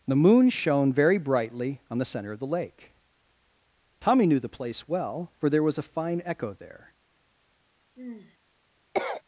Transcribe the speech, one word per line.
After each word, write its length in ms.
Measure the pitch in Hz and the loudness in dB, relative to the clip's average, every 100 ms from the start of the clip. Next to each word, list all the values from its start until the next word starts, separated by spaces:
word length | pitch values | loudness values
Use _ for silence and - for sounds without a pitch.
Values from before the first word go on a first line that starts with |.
| - | 0
The 80 | |
moon 340 | 135 170 240 254 | 4 6 6 6
shone 420 | - 165 143 139 | 2 0 2 2
very 260 | 131 151 196 | 4 4 2
brightly 640 | 139 127 113 120 127 139 _ | 0 -2 -2 -6 -8 -8 _
on 100 | 120 | -6
the 60 | |
center 260 | 127 120 101 | -4 -6 -10
of 80 | 107 | -10
the 80 | 135 | -6
lake. 480 | 170 95 _ - _ _ _ _ _ _ _ _ _ _ _ | -6 -6 _ -20 _ _ _ _ _ _ _ _ _ _ _
Tommy 260 | - 262 | 2 4
knew 140 | 180 139 | 4 2
the 100 | 113 | -2
place 380 | - 123 117 - | -10 -10 -10 -6
well, 440 | 180 120 131 175 _ | -6 -6 -8 -12 _
for 120 | 147 | 0
there 140 | 151 | 2
was 140 | 156 151 | 0 -2
a 60 | |
fine 380 | - - 165 170 | -8 -8 -4 -6
echo 280 | 175 165 110 | -6 -8 -8
there. 400 | 95 87 - - _ _ _ _ _ _ _ _ _ _ 247 254 220 165 _ _ _ _ _ _ - - - | -10 -20 -20 -20 _ _ _ _ _ _ _ _ _ _ -18 -16 -16 -20 _ _ _ _ _ _ -6 -6 -10